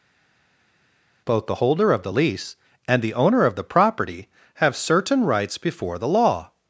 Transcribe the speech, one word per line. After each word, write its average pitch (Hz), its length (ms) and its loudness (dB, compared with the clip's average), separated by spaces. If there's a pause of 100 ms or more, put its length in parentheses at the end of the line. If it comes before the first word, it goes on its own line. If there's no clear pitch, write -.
(1200)
Both 110 220 0
the 92 80 -2
holder 160 360 2
of 104 120 0
the 98 100 -8
lease 113 460 -2 (300)
and 120 160 2
the 110 120 -4
owner 185 300 2
of 107 100 0
the 98 80 -6
property 101 680 0 (260)
have 139 200 2
certain 196 500 0
rights 104 320 0
before 87 420 -6
the 113 100 -4
law. 170 420 0 (200)